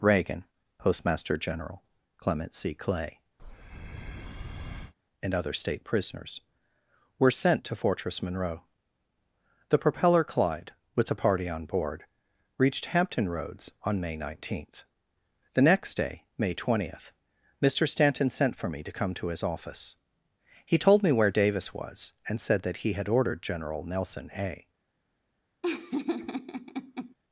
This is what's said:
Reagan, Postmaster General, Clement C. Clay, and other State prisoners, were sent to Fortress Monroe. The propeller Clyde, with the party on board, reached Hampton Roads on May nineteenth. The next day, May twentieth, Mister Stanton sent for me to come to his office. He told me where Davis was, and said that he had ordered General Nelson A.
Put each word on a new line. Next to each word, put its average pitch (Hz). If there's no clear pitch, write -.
Reagan, 95
Postmaster 85
General, 80
Clement 80
C. 80
Clay, 82
and 95
other 85
State -
prisoners, -
were 131
sent 165
to 113
Fortress -
Monroe. 90
The 147
propeller 170
Clyde, 87
with 117
the -
party 92
on 80
board, 78
reached -
Hampton 170
Roads 85
on 104
May 82
nineteenth. -
The 131
next 160
day, 80
May 95
twentieth, -
Mister 139
Stanton 143
sent 127
for -
me 73
to 95
come 92
to 90
his 85
office. -
He 165
told 202
me 180
where 110
Davis 101
was, -
and 107
said 101
that 90
he 104
had 92
ordered 110
General 78
Nelson 87
A. 98